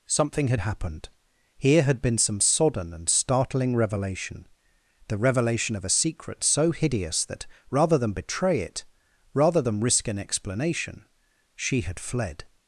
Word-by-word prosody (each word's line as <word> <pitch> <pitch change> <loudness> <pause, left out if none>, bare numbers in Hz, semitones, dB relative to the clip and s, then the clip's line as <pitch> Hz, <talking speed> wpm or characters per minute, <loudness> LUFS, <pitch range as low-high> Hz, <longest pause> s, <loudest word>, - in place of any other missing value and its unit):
Something 150 -1 +1
had 130 +1 0
happened; 90 -7 -7 0.5
here 150 +5 +5
had 140 -4 +1
been 120 -3 -1
some 105 -2 +3
sodden 110 - +3
and 85 0 -14
startling 130 -1 +2
revelation 100 -5 -3 0.6
the 110 - -4
revelation 115 -1 +1
of 95 - -9
a - - -6
secret 160 - 0
so 150 +4 +4
hideous 125 - -1
that, - - -12 0.2
rather 160 +4 +3
than 115 -5 -2
betray 175 - -1
it, - - -8 0.5
rather 160 +5 +4
than 115 -6 -3
risk 125 +1 +3
an 105 -4 -4
explanation, 110 - -4 0.5
she 130 -3 -1
had 95 -4 -9
fled. 115 - -6
120 Hz, 145 wpm, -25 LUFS, 100-145 Hz, 0.6 s, here